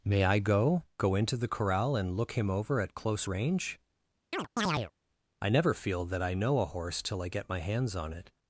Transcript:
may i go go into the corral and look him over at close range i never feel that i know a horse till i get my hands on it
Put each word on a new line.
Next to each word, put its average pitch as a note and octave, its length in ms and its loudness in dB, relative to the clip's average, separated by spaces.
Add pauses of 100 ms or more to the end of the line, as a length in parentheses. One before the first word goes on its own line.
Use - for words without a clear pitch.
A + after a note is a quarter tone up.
may G2 200 4
i G2 160 4
go G#2+ 440 2 (140)
go F#2+ 160 2
into G#2+ 240 0
the A#2 100 -2
corral G#2+ 480 0
and F#2 220 0
look A2+ 140 -2
him G#2 180 0
over G#2+ 320 0
at F#2 140 -6
close G#2+ 340 -2
range A#2 540 -2 (1600)
i G2 80 0
never C#3 240 4
feel F2 320 -2
that F2+ 160 -2
i F2+ 140 0
know A#2+ 240 2
a F#2+ 60 2
horse F2 360 -6
till F#2 220 -4
i F2+ 40 -4
get G2+ 220 -6
my F#2 80 -2
hands G2+ 380 -2
on D#2+ 180 -4
it F2 160 -14 (200)